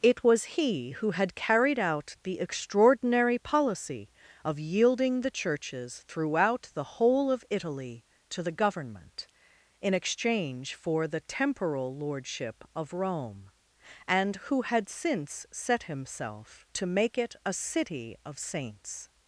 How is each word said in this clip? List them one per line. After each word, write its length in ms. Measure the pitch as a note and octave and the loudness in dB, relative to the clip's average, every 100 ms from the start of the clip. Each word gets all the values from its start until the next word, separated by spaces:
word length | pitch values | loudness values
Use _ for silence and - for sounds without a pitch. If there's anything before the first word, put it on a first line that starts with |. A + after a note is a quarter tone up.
It 200 | A#3+ B3 | 6 6
was 320 | A#3+ A3+ - | 6 4 2
he 360 | - D4 E3 A#2+ | 0 0 0 -4
who 200 | - G#3+ | -2 -2
had 240 | E3 F#3+ | 0 -2
carried 420 | - - A3+ C4+ B3 | -2 2 4 4 2
out 380 | F#3 D3+ - - | 0 0 -4 -12
the 160 | F#3+ F#3 | -8 -6
extraordinary 960 | E3+ - - G3+ A#3 C4 B3 A#3+ A#3+ A#3+ | -6 -6 -2 6 8 6 2 2 4 0
policy 760 | - D4+ C#4 F#3 - B2 G2+ _ - - | 2 2 2 -2 -6 -10 -12 _ -20 -6
of 140 | D#3 D3 | -4 -4
yielding 640 | D#3 F#3+ A#3+ B3 C4 B3+ | -2 4 4 6 0 0
the 80 | C4 | -2
churches 800 | - F#3+ D3 - C3 B2 - - | -4 -2 -2 -4 -10 -10 -14 -10
throughout 640 | - D#3 D#3 G3+ B3 - | -4 0 4 4 2 -6
the 260 | - C#3 - | -8 -8 4
whole 320 | A#3 C4 C#4 | 4 6 2
of 140 | B3+ - | -2 -2
Italy 560 | G3+ E3+ C3+ B2+ A#2 _ _ _ | -4 -2 -6 -8 -12 _ _ _
to 120 | - | -6
the 120 | E3+ | -4
Government, 760 | D#3+ G#3 F3 C3 G2+ E2 - - _ _ _ _ _ | 2 0 0 -10 -12 -16 -18 -18 _ _ _ _ _
in 120 | G3+ | 0
exchange 840 | F#3 - - A#3 A3+ D#3 B2+ C#3 | 0 0 -2 0 0 -2 -6 -10
for 340 | - - D#3+ D#3+ | -8 -2 0 0
the 120 | D#3 | -4
temporal 760 | - - C#4 C4+ F3 C#3 B2+ C#3 | -6 -2 -2 0 -2 -2 -4 -4
lordship 680 | D3 C#3 B2 - B2 - - E3 | -4 -6 -8 -6 -8 -8 -10 -8
of 160 | D#3 | -6
Rome, 580 | F3 F#3+ E3+ A#2+ G2 G2 _ _ _ - - - | -4 -2 -2 -6 -10 -18 _ _ _ -20 -16 0
and 300 | F#3 G3 G3 - | 2 2 -2 -2
who 140 | C4+ | -2
had 280 | A#3 A#3 G3+ | 2 0 -2
since 560 | - E4+ A3+ C#3+ - - | -6 -2 -2 -4 -12 -14
set 340 | - - A#3+ | -10 -2 -2
himself 800 | - C#3 C3 - A#2+ G#2+ A2 - _ | -2 -8 -8 -8 -8 -10 -18 -20 _
to 120 | - F#3 | -6 0
make 320 | F#3 A3+ - | 2 2 0
it 160 | A#3+ - | -4 -4
a 80 | G3 | -6
city 640 | F#3 - D#4+ D#4 C#3 A2+ - | -4 -2 -2 -2 -6 -8 -12
of 140 | - C#3+ | -14 -12
saints. 680 | - E3 B2 G#2 - - - _ | -6 -6 -6 -10 -14 -14 -16 _